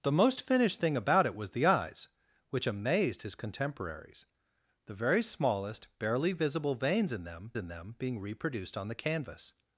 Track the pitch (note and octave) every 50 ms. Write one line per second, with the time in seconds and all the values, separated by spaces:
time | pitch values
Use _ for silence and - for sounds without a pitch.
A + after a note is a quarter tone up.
0 | - C#3+ C#3+ D#3+ G#3 C4 C4 - - - C4 B3+ B3 A3 - - E3+ D#3+ D3 B2
1 | G2 C#3 D#3 F#3+ E3+ A#2+ F#2 G#2 G#2 F#2+ - A#2 C3+ F3 F#3+ B2+ F2 D#2 - -
2 | - _ _ _ _ _ _ _ _ _ - B2+ - B2 G#2 G2+ G2+ B2 D#3 G#3
3 | G3 C3 G2+ - - G#2+ - - - G#2+ - - C3+ C#3+ C#3 - F#2+ E2+ D#2 D2+
4 | - - - - - _ _ _ _ _ _ _ _ _ _ _ _ - G#2+ G2
5 | A#2 B2+ E3 A3+ A3+ - - - D3+ B2+ G#2 G2 G2 G#2 A2 - - _ _ _
6 | G#2+ A2 A#2 B2+ D3+ F#3 F#3+ D#3+ D#3+ D3 C3+ E3 D3 C#3+ C3+ A2+ C3 C#3 F3+ A3+
7 | G#3+ E3 B2 F#2+ F2 E2+ E2+ E2+ G2 A#2 - A2 F#2 E2+ F2 E2 E2+ G#2 A2+ _
8 | C3 B2+ B2 G#2 F#2+ G2+ A2 - - D#3+ C3 G#2 F#2 - - G#2+ G2 G#2 A#2 -
9 | - D3+ D#3+ D#3+ C3 G2 D#2+ - - - _ _ _ _ _